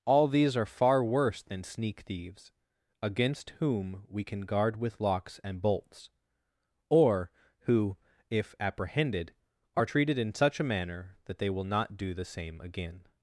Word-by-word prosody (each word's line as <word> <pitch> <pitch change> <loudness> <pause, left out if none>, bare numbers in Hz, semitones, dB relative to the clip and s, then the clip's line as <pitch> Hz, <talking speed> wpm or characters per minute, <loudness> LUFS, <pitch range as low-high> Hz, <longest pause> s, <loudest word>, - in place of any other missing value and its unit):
All 145 +4 +7
these 145 -2 +4
are 115 - +2
far 130 +5 +4
worse 120 -2 +1
than 95 -2 -9
sneak 110 +2 -6
thieves, 90 -1 -11 0.5
against 125 +7 0
whom 100 - -2
we 105 +2 -5
can 100 0 -7
guard 105 +3 +1
with 115 -2 -4
locks 100 -3 -1
and 95 -2 -8
bolts, 100 -3 -2 0.8
or 100 - +6 0.3
who, 105 -5 +2 0.3
if 110 -2 -1
apprehended, 100 - -1 0.4
are - - +4
treated 145 0 +2
in 110 -3 -1
such 145 +6 +3
a 145 - +1
manner 90 -2 -4
that 95 -2 -10
they 100 -1 0
will 95 0 -3
not 105 +1 -1
do 95 -3 -5
the 90 - -6
same 80 -3 -10
again. 90 +1 -10
100 Hz, 160 wpm, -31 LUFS, 95-120 Hz, 0.8 s, All